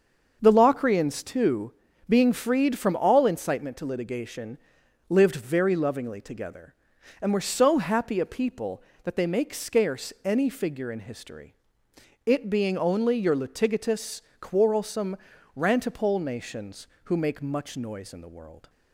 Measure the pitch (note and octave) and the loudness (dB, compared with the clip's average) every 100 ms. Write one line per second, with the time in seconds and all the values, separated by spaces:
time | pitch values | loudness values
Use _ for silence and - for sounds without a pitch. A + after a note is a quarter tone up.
0 | _ _ _ _ A3 A3 A#3+ C4+ C4 F#3+ | _ _ _ _ 6 8 6 6 2 2
1 | D3 - - B3+ G#3 A2+ A2 _ _ _ | 2 -4 -6 0 2 0 -6 _ _ _
2 | - A#3+ B3 G#3 A#3 B3+ C#4 A#3+ G3+ E3 | 2 6 6 2 0 2 2 2 -2 2
3 | F3+ C4 B3 E3 - C3+ C#3 B2 C#3+ B2+ | 4 6 4 0 -4 -4 -6 -8 -6 -6
4 | A#2 A#2+ A2+ - A2 B2+ _ _ _ _ | -4 -6 -8 -10 -12 -14 _ _ _ _
5 | _ F3 G3 D3+ A#2 E3+ F#3+ F3 C#3+ C#3 | _ 4 4 2 -2 0 2 2 0 -2
6 | A#2+ G2+ - A2 F#2 E2 E2 _ _ _ | -8 -10 -12 -10 -10 -12 -20 _ _ _
7 | - - G3 G3+ - - C4 D#4+ E3 A3 | -20 -6 -2 -2 -2 4 4 4 2 -2
8 | A#3 G3 D#3 - B3+ - G#2 F#2 _ _ | 0 -4 -4 -2 -4 -4 -8 -8 _ _
9 | - - F3 F#3+ D4 - - A3+ G3 C3 | -6 -2 0 0 -2 -8 0 0 2 -2
10 | - - F#3+ A3+ C#4 - F3 C3+ B2 A2+ | -10 -8 -2 0 0 -2 -6 -4 -8 -8
11 | F#2+ - - D#2 D2 _ _ _ _ _ | -10 -16 -16 -18 -18 _ _ _ _ _
12 | _ _ - C4 A3 G#3 G3 F#3 E3+ G3+ | _ _ 0 0 0 0 0 0 0 0
13 | A#3 A#3+ F3+ C#3+ C3 - A3 G#3+ A#3 G#3+ | 0 0 2 0 -2 -2 0 0 -2 -4
14 | - - _ _ - F#3 A3 G#3+ G3+ A3+ | -6 -14 _ _ -4 2 2 2 -4 -6
15 | G3 F#3+ - - _ - E3+ B3 A#3+ - | -6 -8 -14 -20 _ -2 2 2 -2 -2
16 | G#3 G3 D3 A#2+ - A#2 G2+ - - _ | 0 0 -2 -6 -8 -12 -12 -16 -20 _
17 | - F3 D#3 D3 C#3+ C#3+ - C3+ A#2 G2+ | -4 -2 -2 -4 -6 -6 -6 -10 -8 -8
18 | F#2+ F2+ E2+ E2 D#2+ D#2+ - _ _ | -12 -16 -16 -18 -18 -20 -20 _ _